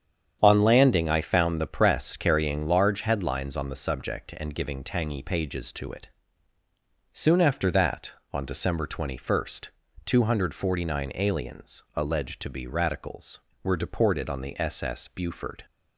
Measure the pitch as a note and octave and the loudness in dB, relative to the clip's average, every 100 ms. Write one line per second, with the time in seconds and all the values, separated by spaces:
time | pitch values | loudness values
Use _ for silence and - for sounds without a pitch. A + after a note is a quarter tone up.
0 | _ _ _ _ G#2 G#2 G#2+ A#2+ C#3 F2+ | _ _ _ _ 6 6 6 6 6 4
1 | D#2+ D#2 - F2+ E2+ E2 D#2 - G#2 C2+ | 2 0 2 2 2 0 -4 2 4 4
2 | - - F#2 D#2 D2+ D2 D2+ F2 G2+ G2+ | -2 -2 2 2 2 -2 2 2 2 0
3 | A2 A2 E2 C2+ C#2 C#2+ C#2 C2+ - C#2+ | -2 0 0 -2 -4 -4 -4 -2 -2 -2
4 | C2 G#1 - - D2+ D2 C#2+ C2+ C2+ F2+ | -4 -8 -10 -8 -6 -4 -6 -6 -4 -4
5 | D#2 C#2 - F2 D2+ C#2 - - - - | -4 -6 -4 -2 -2 -4 -6 -6 -8 -10
6 | - _ _ _ _ _ _ _ _ _ | -14 _ _ _ _ _ _ _ _ _
7 | _ - D3+ F3 D#3+ - F#2+ F#2 E2 - | _ 0 4 6 4 4 2 4 2 -2
8 | - - _ C#2+ C#2 C2+ F#2+ E2+ D#2 - | -12 -16 _ -6 -2 0 2 0 -2 -4
9 | D2 C2+ - F#2+ - - - _ _ - | -4 -6 0 0 0 -4 -4 _ _ -12
10 | - B2 A2 A2+ F2+ - F#2+ F2+ E2 D2 | 0 2 4 2 0 -2 -2 0 0 -2
11 | C#2 - G2+ E2 A#1+ - - - _ - | -4 -2 0 0 -4 -10 -6 -6 _ -4
12 | D2+ D#2 C#2 - C#2+ C2 B1 D2+ E2+ D2 | -2 -2 -2 -8 -8 -8 -6 -2 -2 -2
13 | - - - - _ _ F#2+ F2 F2 - | -10 -10 -10 -12 _ _ -2 -2 -2 2
14 | A2 D#2+ C2+ C#2 C2+ - D#2+ - C2 A#1+ | 2 2 -2 -4 -6 -4 -2 -2 -4 -4
15 | - - F2 - - - - _ _ | -6 -4 -6 -6 -10 -10 -20 _ _